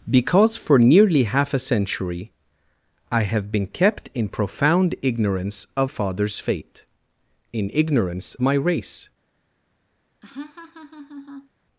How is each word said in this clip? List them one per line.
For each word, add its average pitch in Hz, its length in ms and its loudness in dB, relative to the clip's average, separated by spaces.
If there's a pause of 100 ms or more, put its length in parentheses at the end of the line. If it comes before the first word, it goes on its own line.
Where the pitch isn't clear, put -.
'Because 170 480 4
for 139 220 4
nearly 156 440 6
half 127 300 0
a 135 60 0
century 95 720 -2 (800)
I 117 120 2
have 104 280 -2
been 101 160 -2
kept - 460 -2
in 110 160 -2
profound 156 720 0
ignorance 101 760 -2
of 135 160 -2
father's 101 540 -4
fate - 440 -6 (680)
in 101 220 -4
ignorance 117 680 -2
my 131 120 0
race. 143 560 -4 (2750)